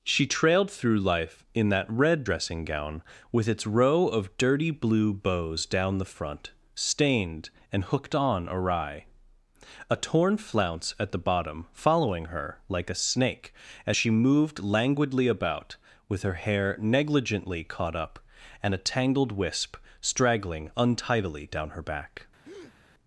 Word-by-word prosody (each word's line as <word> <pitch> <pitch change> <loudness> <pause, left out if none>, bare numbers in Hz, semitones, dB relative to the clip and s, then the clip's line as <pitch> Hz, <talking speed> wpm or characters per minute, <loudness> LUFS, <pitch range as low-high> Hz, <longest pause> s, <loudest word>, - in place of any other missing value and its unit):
She 140 - +4
trailed 175 +8 +4
through 115 - +1
life 85 -4 -1
in 110 -2 +2
that 95 0 +1
red 140 +5 +3
dressing 80 - -3
gown, 75 +1 -6 0.3
with 115 -1 +2
its 110 -1 -1
row 130 +11 +5
of 105 -1 -2
dirty 140 +5 +3
blue 110 -7 +2
bows 85 -5 -2
down 95 0 0
the 95 - -3
front, 95 - -10 0.2
stained, 105 - +1 0.2
and 100 -1 -1
hooked 140 +8 -3
on 115 -11 +1
awry; 90 -5 -3 0.8
a - - +3
torn 180 +6 +2
flounce 100 - -2
at - - -2
the - - -4
bottom 85 -3 -2
following 155 - +2
her 80 -4 -8
like - - -4
a - - -2
snake - - 0 0.3
as - - +2
she 115 - +3
moved 140 +7 +4
languidly 130 +6 +2
about, 115 - -2 0.3
with 100 -1 -4
her 100 -2 -1
hair 100 +3 0
negligently 110 - +1
caught 85 0 -5
up, 80 -2 -6 0.4
and 100 -1 0
a 95 - -6
tangled 130 -1 +2
wisp 100 -1 -3 0.2
straggling 95 -11 +1
untidily 110 -10 0
down 75 -1 -6
her - - -11
back. - - -9
105 Hz, 145 wpm, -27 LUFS, 85-130 Hz, 0.8 s, row